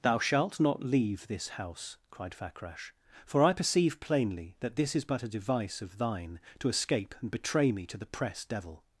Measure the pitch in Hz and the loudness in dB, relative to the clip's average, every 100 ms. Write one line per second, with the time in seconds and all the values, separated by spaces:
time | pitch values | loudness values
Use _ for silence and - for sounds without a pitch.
0 | 127 117 - 143 190 - 151 139 131 135 | 2 2 2 2 2 2 2 2 2 4
1 | 107 98 - 98 - - 92 85 - - | 2 -2 -6 -8 -6 -8 -8 -8 -14 -16
2 | _ - 90 - 90 - 87 - - _ | _ -10 -10 -8 -10 -10 -12 -12 -16 _
3 | _ - - 143 160 185 - 180 170 - | _ -20 0 6 6 6 2 4 4 0
4 | - 147 110 87 85 - 123 117 143 160 | 0 2 2 -2 -8 -8 -4 0 0 0
5 | - 127 120 107 101 127 101 - 92 98 | 0 -4 -2 -4 0 0 0 -6 -12 -2
6 | 117 98 85 85 - - 131 - - 123 | -2 -2 -6 -12 -16 -2 0 0 0 0
7 | 98 - 113 123 - 156 139 101 87 95 | 0 -8 -6 -4 0 4 4 2 -6 -10
8 | 107 - 120 - - 110 85 80 _ _ | -10 -4 -4 -4 -6 -6 -6 -16 _ _